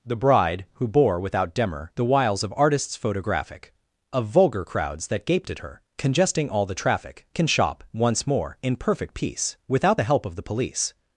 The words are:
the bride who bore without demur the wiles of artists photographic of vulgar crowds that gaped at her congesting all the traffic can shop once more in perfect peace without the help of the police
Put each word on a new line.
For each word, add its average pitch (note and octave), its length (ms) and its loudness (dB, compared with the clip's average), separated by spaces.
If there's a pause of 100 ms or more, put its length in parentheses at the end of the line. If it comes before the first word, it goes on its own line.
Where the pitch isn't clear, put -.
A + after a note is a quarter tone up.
the A#2+ 120 -4
bride G2 580 4
who B2+ 140 -4
bore G#2+ 320 4
without F#2 340 -2
demur E2 400 -2
the A#2+ 120 -2
wiles A#2+ 380 2
of G2 140 -6
artists C#3+ 380 2
photographic G2 760 -4 (400)
of B2+ 140 -2
vulgar A2+ 400 4
crowds D#2 440 -4
that - 180 -4
gaped E3+ 240 -2
at F2 80 -8
her - 240 -16 (160)
congesting D3+ 500 0
all G2+ 160 0
the F#2+ 80 -8
traffic - 600 -4
can E3+ 100 2
shop F#2+ 380 0 (100)
once A2+ 320 0
more G#2+ 380 -2
in B2+ 140 0
perfect - 360 -2
peace - 440 -6 (100)
without F3 320 2
the G#2 100 -2
help C3 180 2
of E2+ 120 -8
the F#2+ 100 -10
police - 480 -4 (240)